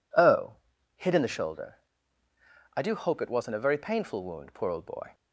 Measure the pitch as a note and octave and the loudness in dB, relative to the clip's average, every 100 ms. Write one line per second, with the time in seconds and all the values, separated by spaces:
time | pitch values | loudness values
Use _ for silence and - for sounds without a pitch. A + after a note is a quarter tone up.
0 | _ - E3+ A2 - - _ _ _ _ | _ 6 8 6 0 -16 _ _ _ _
1 | F#3 E3 A#2+ - D#2+ D#2+ - - _ _ | 2 4 2 -2 -4 -6 -12 -14 _ _
2 | _ _ _ _ _ - _ - E3 G#3+ | _ _ _ _ _ -20 _ -6 -4 -2
3 | - D#3 A2+ A#2+ A#2+ G#2+ C#3 D3 F3 A3+ | -2 -2 -2 -2 -2 -2 0 0 -2 -4
4 | - G#2+ F#2 E2 C#2+ - G2 F2 - - | -4 -6 -6 -10 -12 -6 -4 -4 -6 -12
5 | - _ _ | -12 _ _